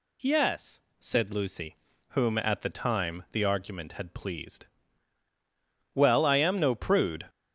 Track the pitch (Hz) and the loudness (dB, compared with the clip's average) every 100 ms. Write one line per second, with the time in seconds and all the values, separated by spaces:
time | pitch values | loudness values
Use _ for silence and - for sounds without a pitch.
0 | _ _ 262 311 214 90 - - _ _ | _ _ 0 2 2 -2 -8 -10 _ _
1 | - 120 101 104 98 - 78 _ _ _ | 0 0 0 -2 -4 -4 -8 _ _ _
2 | _ - 120 110 107 104 - - 123 107 | _ 0 2 2 0 -2 -4 -4 -2 0
3 | 87 85 - 110 101 98 92 92 78 - | -2 -6 -6 0 0 0 -4 -10 -10 -10
4 | 87 - 101 82 - - - _ _ _ | -10 -8 -8 -8 -10 -16 -20 _ _ _
5 | _ _ _ _ _ _ _ _ _ 135 | _ _ _ _ _ _ _ _ _ 4
6 | 139 120 151 139 160 196 147 120 - 190 | 6 6 4 2 2 2 0 0 0 2
7 | 98 76 - _ _ | 2 -4 -12 _ _